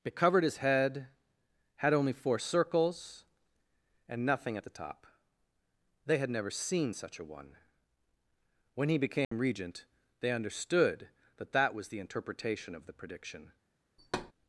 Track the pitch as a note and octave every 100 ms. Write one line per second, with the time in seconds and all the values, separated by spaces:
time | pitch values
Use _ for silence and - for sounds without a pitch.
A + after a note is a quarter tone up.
0 | B2 - F3 F#3 D#3+ - C3+ C3+ C3+ C3+
1 | C3 _ _ _ _ _ _ - D3 D3
2 | C#3 B2 C#3 A2+ - F3 E3+ E3+ E3+ F3
3 | - - _ _ _ _ _ _ _ _
4 | - A#2 B2+ C3+ B2+ G#2+ - - D#2 -
5 | - _ _ _ _ _ _ _ _ _
6 | - D3+ C3+ A#2 G2+ - - F#3 C3+ -
7 | F2 - D#2+ D2 C#2 - _ _ _ _
8 | _ _ _ _ _ _ _ - D3 D#3+
9 | C3 D3+ C3+ A2+ C3 G2 F2+ - - _
10 | _ _ B2 A#2 G#2+ - - F3 C3 D#2
11 | - _ _ _ - C3+ C3+ G#2+ G2 G#2+
12 | F2+ A#2 - - A#2 G#2+ - E2 D#2+ -
13 | E2 F2 - D#2+ D2+ _ _ _ _ _
14 | _ - - _